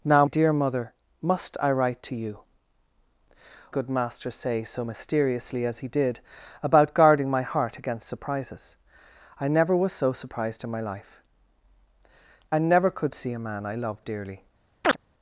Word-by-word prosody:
Now, 145 -1 +7
dear 155 +2 +3
mother, 130 -5 -1 0.3
must 185 +3 -1
I 140 -1 +3
write 125 -2 0
to 130 - -2
you. 110 -2 -7 1.3
Good 135 -2 -4
master 125 -1 -3
say 115 -1 -3
so 125 - -5
mysteriously 125 +1 -1
as 120 -1 -2
he 130 - -8
did, 130 -2 -1 0.4
about 150 -1 +6
guarding 155 -4 +7
my 130 -1 +1
heart 120 -2 -2
against 115 -4 -4
surprises. 140 -4 -6 0.6
I 140 - -1
never 165 +4 +4
was 185 +1 +2
so 130 -7 +1
surprised 115 -3 -5
in 120 - -7
my 115 0 -5
life; 100 -2 -10 1.3
and 155 +1 +2
never 180 +2 +6
could 150 -5 -4
see 125 -2 +1
a 120 - -7
man 105 -2 -7
I 105 - -5
loved 110 -3 -6
dearly! 100 -3 -10
130 Hz, 155 wpm, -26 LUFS, 115-145 Hz, 1.3 s, Now